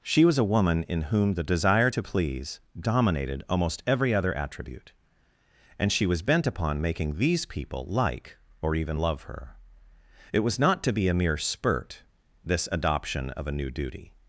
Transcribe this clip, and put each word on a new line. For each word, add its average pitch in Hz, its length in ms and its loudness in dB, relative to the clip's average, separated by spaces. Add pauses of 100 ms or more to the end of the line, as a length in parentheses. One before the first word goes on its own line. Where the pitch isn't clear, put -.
She - 240 6
was 165 120 4
a 127 60 4
woman 95 440 4
in 82 160 -2
whom 101 300 2
the 85 100 -2
desire 98 480 2
to 117 140 -2
please 69 580 -4 (180)
dominated 82 680 0
almost 87 380 0
every 127 260 2
other 92 220 0
attribute, - 580 -8 (840)
and 101 120 2
she - 140 0
was 87 160 0
bent 147 240 2
upon 76 360 -2
making 80 360 -2
these 160 280 0
people 67 440 -8
like 92 480 -4 (240)
or 80 140 0
even 78 240 -2
love 80 260 -2
her. - 340 -14 (760)
It 113 80 4
was 113 180 0
not 160 240 4
to 123 100 0
be 98 140 2
a 90 60 4
mere 87 240 2
spurt, - 680 -4 (420)
this 85 260 0
adoption 73 600 -2
of 73 160 -8
a 73 60 -4
new 69 180 -2
duty. 64 440 -8 (140)